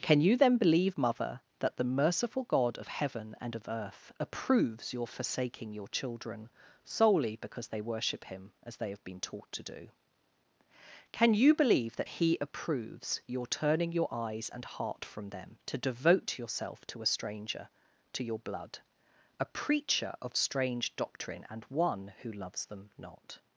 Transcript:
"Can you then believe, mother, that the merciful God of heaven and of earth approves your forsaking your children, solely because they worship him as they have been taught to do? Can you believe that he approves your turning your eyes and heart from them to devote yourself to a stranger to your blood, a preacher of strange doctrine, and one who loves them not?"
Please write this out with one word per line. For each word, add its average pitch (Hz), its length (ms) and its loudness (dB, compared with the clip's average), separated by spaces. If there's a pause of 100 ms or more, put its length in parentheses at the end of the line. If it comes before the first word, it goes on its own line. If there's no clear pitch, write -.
"Can 151 180 6
you 185 160 6
then 254 220 6
believe, 185 400 4
mother, 123 440 -2 (180)
that - 180 -2
the 127 60 0
merciful 151 600 0
God 123 360 0
of - 80 -10
heaven 110 520 -4
and 120 140 -6
of 110 140 -8
earth 110 520 -8
approves 123 720 0
your 120 120 -2
forsaking 120 720 -6
your 104 120 -8
children, 113 640 -6 (340)
solely 214 560 4
because - 280 -8
they 107 140 -4
worship 110 440 -4
him 95 260 -12 (120)
as 117 140 -12
they 107 120 -4
have 101 140 -10
been 92 160 -10
taught - 320 -10
to - 120 -10
do? - 260 -12 (1200)
Can 233 240 6
you 262 180 8
believe 190 440 4
that - 120 -2
he 165 340 2
approves 113 840 -4
your 123 200 -4
turning 165 440 0
your 165 180 2
eyes 113 440 -4
and 120 100 -10
heart - 400 -6
from 101 280 -10
them 95 340 -12
to - 120 -6
devote 139 600 2
yourself 107 480 -8
to 113 160 -10
a 110 40 0
stranger 107 640 -4 (440)
to - 100 -6
your 113 160 -2
blood, 92 400 -8 (600)
a 151 60 0
preacher - 760 0
of 123 140 -8
strange 127 600 0
doctrine, - 540 -6
and 110 200 -10
one 117 500 0
who 113 120 -6
loves 95 360 -8
them 101 320 -14
not?" - 400 -14 (160)